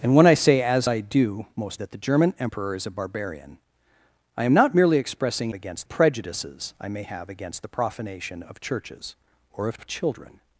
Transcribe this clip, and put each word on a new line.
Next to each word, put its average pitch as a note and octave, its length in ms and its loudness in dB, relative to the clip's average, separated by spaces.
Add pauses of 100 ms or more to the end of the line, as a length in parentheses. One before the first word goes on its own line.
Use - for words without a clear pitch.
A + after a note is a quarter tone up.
And B2+ 120 4
when D#3+ 100 10
I E3+ 80 10
say C#3 300 4
(as B2 260 0
I A#2 140 0
do G#2+ 460 0 (100)
most) G#2+ 240 -8
that - 160 -12
the - 80 -16
German D3 400 2
Emperor G2+ 380 -4
is F#2+ 100 -8
a G#2 40 -6
barbarian, F#2 680 -10 (760)
I A#2 80 -4
am B2 100 4
not A#3 220 4
merely E3+ 220 4
expressing B2 560 -6
against F#2 320 -14
prejudices F#2 1000 -2
I F#2+ 60 -8
may G2+ 160 -8
have F#2 260 -12
against F#2 320 -12
the F2+ 60 -14
profanation G2 760 -6
of - 180 -18
churches - 560 -10 (360)
or G#2 160 -4
of A2+ 120 -8
of - 120 -20
children. D#2 540 -6 (180)